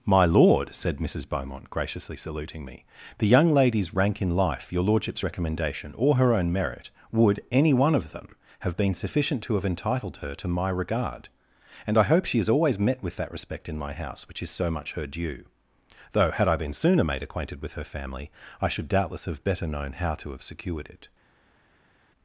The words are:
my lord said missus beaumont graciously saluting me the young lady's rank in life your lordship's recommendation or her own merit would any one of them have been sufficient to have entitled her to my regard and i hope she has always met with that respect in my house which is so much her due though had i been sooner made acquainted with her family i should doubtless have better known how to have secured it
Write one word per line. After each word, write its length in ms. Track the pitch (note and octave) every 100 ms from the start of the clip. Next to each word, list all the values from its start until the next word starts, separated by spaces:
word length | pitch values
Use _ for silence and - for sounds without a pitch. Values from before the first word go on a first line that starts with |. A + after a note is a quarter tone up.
my 200 | - F#2+
lord 480 | F2 F#2 F#3 D2 C#2
said 260 | - F2+ C#2+
missus 260 | D#2 -
beaumont 440 | C2 D2 C2+ C2+ -
graciously 480 | E2 D2 F2+ - D2+
saluting 480 | E2 D#2 D2+ D#2+
me 200 | C2+ - _ - - -
the 80 | G#2
young 260 | B2 E3+
lady's 400 | D3 C3 A2 E2+
rank 260 | F#2 G2+ G2+
in 160 | F#2+
life 380 | F2 F2+ C2 -
your 100 | F2
lordship's 400 | F#2+ A2 - -
recommendation 720 | F2+ - E2 D#2 D#2 - D#2 -
or 180 | C3+ C3
her 180 | C3
own 200 | A2 F2
merit 360 | F#2 D2 A#1+ - _ -
would 300 | A2+ A2+ G2+ -
any 220 | B2+ D#3+
one 200 | B2+ D3
of 180 | D3 D#2
them 260 | - - - _ _
have 180 | F#2 F2
been 160 | G2
sufficient 500 | F#2 G2 D3+ C#3 C3
to 120 | - G#2
have 100 | F#2+
entitled 520 | E2+ A2 B2+ G2+ -
her 160 | D2 C#2
to 120 | F2
my 220 | F2 F#2+
regard 580 | F#2 F2+ A2+ G#2 A#1 - _ _ _ _ - -
and 120 | A2
i 60 |
hope 200 | G2+ E3+
she 140 | F#3+ A#2+
has 100 | F#2+
always 320 | B2 D#3+ G2
met 240 | G#2 -
with 140 | F2+ -
that 140 | D#2
respect 360 | - - D#2 -
in 100 | D#2
my 140 | D2
house 340 | D2 D2 - -
which 160 | -
is 80 | F2
so 220 | - F2
much 220 | D#2 D2
her 120 | - D2
due 380 | D#2+ E2 C2+ - _ _ _ _ - -
though 180 | G#2+ E2+
had 160 | - F#2+
i 80 | D#2+
been 180 | D2+
sooner 300 | D2 E3 F#3
made 200 | E2 C#2
acquainted 380 | - - D2+ C#2+
with 120 | D#2
her 100 | -
family 480 | C#2+ D2 C2 C2 C#2+ _ - -
i 80 | -
should 180 | - D#2
doubtless 380 | G2 F2+ F2 -
have 180 | D2+
better 240 | - F#2 E2
known 240 | D2 C#2+
how 240 | C#2+ F2 D2+
to 160 | C#2+
have 120 | C2
secured 440 | - E2 F#2+ D#2+ -
it 220 | - - _ _ _ _ _ _ _ _ _ _ _